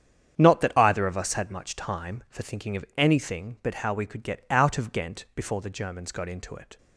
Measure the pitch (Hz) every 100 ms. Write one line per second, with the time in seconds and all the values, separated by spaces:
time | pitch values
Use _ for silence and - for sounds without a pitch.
0 | _ _ _ - 160 160 - - 110 101
1 | 95 92 - - 104 98 - - - 90
2 | 85 117 - - - 104 107 98 - -
3 | 151 151 - 85 101 120 120 - 110 104
4 | 104 113 - - _ 131 143 143 113 107
5 | 82 82 - - - 101 95 95 98 90
6 | 87 - 87 90 - - - - _